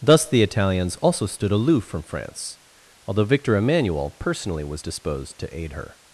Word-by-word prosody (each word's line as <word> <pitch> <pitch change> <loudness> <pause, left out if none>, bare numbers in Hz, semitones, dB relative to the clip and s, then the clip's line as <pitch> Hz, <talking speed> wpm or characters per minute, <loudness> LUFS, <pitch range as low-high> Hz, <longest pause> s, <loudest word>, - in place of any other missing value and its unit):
Thus 155 +1 +8
the 125 -6 +4
Italians 95 -3 +1
also 165 -10 +2
stood 100 +2 -3
aloof 110 +5 +4
from - - -8
France, - - -9 0.5
although 105 +2 +1
Victor 130 -1 +3
Emmanuel 100 - +1
personally 75 +2 -4
was 75 +1 -8
disposed 70 -3 -7
to - - -10
aid 80 -2 -9
her. - - -13
100 Hz, 165 wpm, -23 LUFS, 85-130 Hz, 0.5 s, Thus